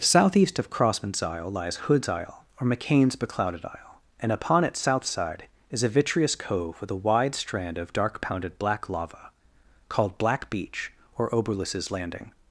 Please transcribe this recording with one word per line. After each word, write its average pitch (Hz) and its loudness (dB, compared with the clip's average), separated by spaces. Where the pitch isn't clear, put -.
Southeast 190 6
of - -4
Crossman's 107 0
Isle 85 -4
lies 87 -4
Hood's 143 2
Isle, 85 -6
or 127 -4
McCain's 131 4
Beclouded 92 -4
Isle; - -16
and 113 0
upon 165 2
its - -2
south 131 0
side 82 -6
is 117 -2
a 123 2
vitreous 143 2
cove 85 -4
with 98 -10
a 101 -4
wide 110 2
strand 87 -6
of 85 -8
dark 107 -2
pounded 90 -6
black 104 -2
lava, 85 -8
called 104 0
Black 117 0
Beach, - -8
or 117 -2
Oberlus's 101 -2
Landing. 90 -8